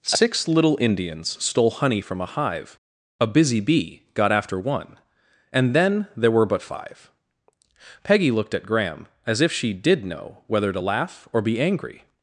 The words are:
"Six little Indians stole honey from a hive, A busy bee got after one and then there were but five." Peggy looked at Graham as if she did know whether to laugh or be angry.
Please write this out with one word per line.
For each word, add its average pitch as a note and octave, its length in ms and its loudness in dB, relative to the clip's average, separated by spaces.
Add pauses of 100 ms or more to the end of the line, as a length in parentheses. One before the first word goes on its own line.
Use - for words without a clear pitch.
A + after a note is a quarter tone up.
"Six - 460 0
little D#3+ 340 2
Indians F2 600 -2
stole A#2 280 2
honey A#2 300 -2
from F#2 200 -8
a F2+ 40 -4
hive, F2 520 -8 (420)
A A#2+ 80 2
busy A#2+ 320 2
bee G#2+ 440 -2 (100)
got G#2 180 2
after G2+ 280 0
one G2+ 380 -6 (540)
and B2+ 240 2
then G3 400 2
there A2+ 160 4
were A2+ 140 6
but G2 160 -2
five." - 500 -14 (920)
Peggy G3 280 4
looked A2 220 0
at F#2+ 120 -4
Graham G2 420 -2 (180)
as A#2 160 0
if D#3+ 100 2
she A2+ 220 -4
did G#2+ 320 0
know - 420 -12
whether G#2 240 0
to F#2 80 -4
laugh G2 560 -4
or A#2 80 2
be A2+ 200 -2
angry. E3+ 440 -4 (180)